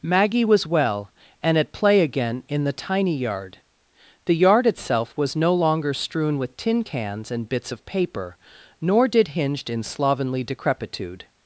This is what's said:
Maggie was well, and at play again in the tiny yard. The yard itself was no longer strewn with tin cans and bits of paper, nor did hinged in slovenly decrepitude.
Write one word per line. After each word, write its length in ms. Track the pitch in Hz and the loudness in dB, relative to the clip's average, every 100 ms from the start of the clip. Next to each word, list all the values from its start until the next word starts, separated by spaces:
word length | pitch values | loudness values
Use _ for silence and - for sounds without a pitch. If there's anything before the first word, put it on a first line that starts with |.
Maggie 420 | 165 185 208 240 | 0 2 2 2
was 200 | 226 208 | 4 4
well, 460 | 151 160 123 104 101 _ - _ | 4 0 2 -2 -8 _ -20 _
and 160 | 165 160 | 2 2
at 140 | 147 | 0
play 280 | - 208 202 | 0 4 4
again 420 | 156 135 117 123 - | 4 0 -2 -4 -4
in 140 | 147 | -2
the 100 | 143 | -2
tiny 420 | - - 190 190 | -4 -4 -2 0
yard. 440 | 147 120 98 95 - _ _ _ _ _ _ | -2 -4 -4 -10 -18 _ _ _ _ _ _
The 80 | - | -2
yard 320 | 170 180 220 | 4 6 6
itself 500 | 240 - - 117 117 | 4 -2 -2 -2 0
was 200 | - 143 | -4 -2
no 180 | 156 160 | 0 0
longer 400 | 180 160 160 147 | 2 2 2 -2
strewn 460 | 135 - 165 151 143 | -4 -6 -2 -2 -2
with 180 | 127 - | -4 -4
tin 260 | 226 233 | -2 -2
cans 520 | 220 135 104 104 110 | -2 -6 -6 -8 -6
and 160 | 120 113 | -6 -4
bits 240 | 123 - | -6 -4
of 140 | 117 - | -12 -6
paper, 500 | 190 180 107 90 - - - - _ | -4 -2 -4 -10 -12 -20 -20 -20 _
nor 280 | 165 214 254 | 0 2 4
did 220 | 233 208 | 2 2
hinged 420 | 147 139 143 - | 0 -2 -2 -4
in 100 | 117 | -6
slovenly 640 | 107 - 139 135 131 131 | -6 -2 0 2 -2 -4
decrepitude. 840 | 120 131 151 131 110 - 90 92 - _ | -6 -2 -2 -2 -6 -8 -10 -10 -18 _